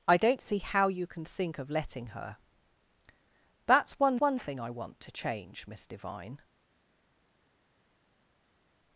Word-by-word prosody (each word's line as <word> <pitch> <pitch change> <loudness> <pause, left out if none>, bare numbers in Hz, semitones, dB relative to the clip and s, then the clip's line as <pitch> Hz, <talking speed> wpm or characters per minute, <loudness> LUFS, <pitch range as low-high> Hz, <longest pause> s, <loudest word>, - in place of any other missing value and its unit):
I 175 +1 +9
don't 240 +7 +4
see 205 - +3
how 195 +1 +3
you 180 -2 -3
can 165 -2 -10
think 170 -2 -5
of 135 0 -8
letting 145 -6 -1
her." 105 - -11 1.3
"That's - - +6
one 270 -3 +5
one 285 -3 +3
thing 140 - -7
I 115 0 -6
want 120 -1 -10
to - - -11
change, - - -7
Miss - - -4
Devine. - - -11
175 Hz, 135 wpm, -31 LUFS, 140-210 Hz, 1.3 s, I